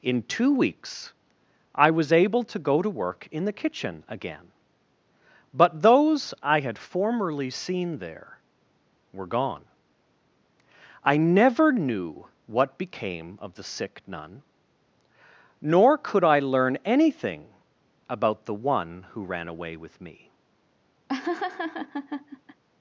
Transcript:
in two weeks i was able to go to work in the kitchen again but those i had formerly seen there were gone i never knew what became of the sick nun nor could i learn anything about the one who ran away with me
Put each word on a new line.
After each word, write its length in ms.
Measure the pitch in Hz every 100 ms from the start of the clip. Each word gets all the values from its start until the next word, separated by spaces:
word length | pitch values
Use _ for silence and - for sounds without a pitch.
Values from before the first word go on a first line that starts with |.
in 220 | 131 123
two 280 | - - 254
weeks 600 | 277 120 - - - - _ _ _ _ _ _
i 160 | - 151
was 200 | 160 147
able 320 | 165 196 233
to 140 | 226 196
go 240 | 143 147
to 80 | 110
work 380 | 104 90 - -
in 160 | 156
the 80 | 196
kitchen 500 | 202 311 - 113 80 -
again 440 | 110 90 76 85 _ _ _ _ _ _ _ _ _ _
but 300 | 131 170 160
those 500 | 196 254 302 302 - -
i 200 | 143 151
had 160 | 135 110
formerly 720 | - 180 208 240 185 147 131
seen 480 | - - 180 175 143
there 420 | 87 82 - - _ _ _ _ _ _ _
were 140 | 95 92
gone 400 | 117 135 76 - _ _ _ _ _ _ _ _ _ _ _ - -
i 140 | 139 147
never 540 | 165 185 254 240 311
knew 560 | 254 139 104 85 76 85 _ -
what 320 | 110 139 -
became 580 | 180 - 101 87 82 101
of 140 | 98
the 100 | 90
sick 380 | 95 - 104 - -
nun 360 | 85 76 113 _ _ _ _ _ _ _ _ - _ _ _
nor 360 | 151 170 233 302
could 260 | - 202
i 160 | 170 147
learn 400 | 139 131 127 135
anything 720 | 190 262 320 - 107 78 - _ _ _ _ _ -
about 360 | 120 110 107
the 140 | - 104
one 480 | 127 123 82 87 92
who 200 | 117 92
ran 160 | 87 82
away 300 | 85 82 82
with 240 | 80 _
me 300 | 87 - _ _ _ _ _ _ _ _ _ 262 339 339 370 370 330 285 277 285 277 277 - 277 _ _ _ _